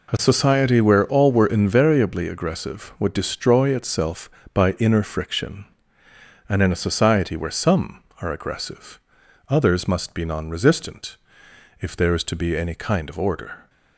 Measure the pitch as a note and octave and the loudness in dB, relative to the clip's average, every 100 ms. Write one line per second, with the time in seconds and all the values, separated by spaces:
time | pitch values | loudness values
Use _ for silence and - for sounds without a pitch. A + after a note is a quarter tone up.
0 | - - - B2+ C#3 C3+ C3+ A#2+ G#2+ G2+ | -6 0 2 2 2 2 2 4 6 4
1 | - C#3 C#3+ A#2+ G#2+ A2 G#2 A2+ D#3 D3 | 4 4 4 4 2 2 2 4 4 2
2 | G2+ F#2 E2+ F2 E2+ E2 - D2 - - | 0 -2 -6 -4 -6 -6 -10 -10 -16 -4
3 | G2+ G2+ F#2+ - B2+ B2 C3+ B2+ - - | -2 -2 -6 -2 4 4 4 -2 -4 -4
4 | D#2+ E2 - - - G2 F#2+ F#2+ A2+ G#2+ | -4 -6 -16 -20 -6 0 0 2 2 2
5 | G2 - - - - G2+ - _ _ _ | 0 -6 -6 -8 -8 -14 -18 _ _ _
6 | _ - - _ _ G2+ F#2+ F2 - - | _ -20 -20 _ _ 2 2 2 -4 2
7 | A2 G#2+ F2 D#2+ D#2+ - - F#3 - - | 2 2 -2 -6 -6 -2 2 2 -2 -12
8 | _ _ F2 D2 D2 C#2+ - - - - | _ _ -8 -6 -8 -10 -12 -14 -20 -20
9 | _ _ _ _ _ C#3+ G#2+ F2+ - F2+ | _ _ _ _ _ 2 2 2 -2 -4
10 | - - E2 D#2 D#2+ E2 B2 E3+ - - | -4 -8 -6 -6 -8 0 2 2 -6 -16
11 | - - _ _ - - _ _ F#2 - | -18 -20 _ _ -20 -20 _ _ -12 -2
12 | F2 E2+ - E2+ E2+ D#2+ E2+ D#2+ - G2+ | 0 0 -4 -4 -2 -2 -4 -6 -4 -4
13 | D2 D#2 F#2+ E2 - - _ _ _ | -4 -4 -4 -4 -10 -18 _ _ _